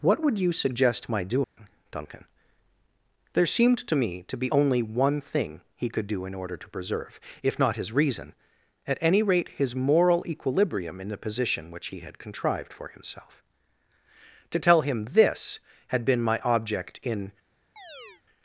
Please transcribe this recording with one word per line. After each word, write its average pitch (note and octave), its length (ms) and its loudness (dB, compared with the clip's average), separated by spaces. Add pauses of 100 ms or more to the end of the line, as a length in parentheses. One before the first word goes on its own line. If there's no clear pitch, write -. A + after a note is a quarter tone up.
"What F#3+ 220 4
would B3 160 2
you F3+ 120 2
suggest B2+ 580 0
my G#2+ 140 0
doing, G#2+ 440 -4 (240)
Duncan?" - 340 -10 (1080)
There F3 120 4
seemed A#3+ 320 4 (100)
to - 80 2
me F#2 340 0
to C3 80 -4
be B2 140 -2
only C#3 320 4
one B2+ 400 0
thing D#2 400 -4 (140)
he A#2+ 140 -4
could G#2+ 180 -2
do F#2+ 180 -2
in F#2+ 100 -6
order F2+ 220 -6
to - 120 -16
preserve, F#2 500 -6 (240)
if C3+ 160 0
not B2 160 2
his G2+ 160 -6
reason, A#2 440 0 (520)
at C#3 140 -2
any F#3 220 2
rate F3+ 260 0
his B2 260 -2
moral E3+ 500 4
equilibrium B2+ 760 -2
in F#2+ 80 -6
the G#2 80 -4
position G#2 560 -4
which - 160 -10
he F#2 120 -10
had D#2 160 -14
contrived G2+ 560 -4
for - 160 -12
himself. - 540 -14 (1080)
To E3 100 -2
tell E3+ 220 6
him A#2+ 220 -2
this C#3+ 540 2 (300)
had B2 160 -2
been B2 160 2
my A2+ 240 2
object A2 580 0
in G2+ 300 -4 (1120)